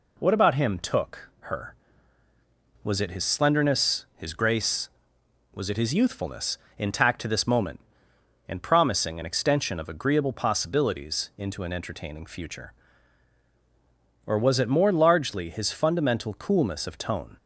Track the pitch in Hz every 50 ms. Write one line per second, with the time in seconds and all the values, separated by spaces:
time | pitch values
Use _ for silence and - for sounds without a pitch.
0 | _ _ _ - - 175 214 208 214 170 127 139 147 113 98 87 - - - 110
1 | 80 - - - - - _ _ - - - - - - - _ _ _ _ _
2 | _ _ _ _ _ _ _ _ _ _ _ _ _ _ _ _ _ 107 101 95
3 | 101 87 90 95 - - - - 147 147 147 151 147 147 135 131 - - - -
4 | - _ _ _ - 82 - - 113 110 113 113 104 - - - - - _ _
5 | _ _ _ _ _ _ _ _ _ _ - - 101 95 104 113 117 110 139 196
6 | 254 240 - - - 73 64 - - - - _ _ _ _ - 107 101 - -
7 | 135 120 117 - - 113 110 104 - - 123 120 101 80 64 - _ _ _ _
8 | _ _ _ _ _ _ _ _ _ - 87 90 - - 165 170 165 127 98 -
9 | - 82 82 82 80 85 - - - 147 143 147 - - 95 82 76 87 85 -
10 | - 139 147 151 139 139 123 - - 113 104 - - 85 82 147 143 113 92 71
11 | 71 78 - - - - _ - 101 98 - - 92 85 90 87 - - 82 -
12 | - 78 73 78 82 - - - 82 78 - - 58 - - _ _ _ _ _
13 | _ _ _ _ _ _ _ _ _ _ _ _ _ _ _ _ _ _ _ _
14 | _ _ _ _ _ - 110 107 113 131 131 127 123 107 135 160 190 208 190 156
15 | 156 165 170 175 135 - - 98 87 85 - - 104 - - - - 160 175 170
16 | 151 127 120 107 - 110 101 _ - - 202 185 143 95 78 - - - - -
17 | - - 110 87 62 57 50 - _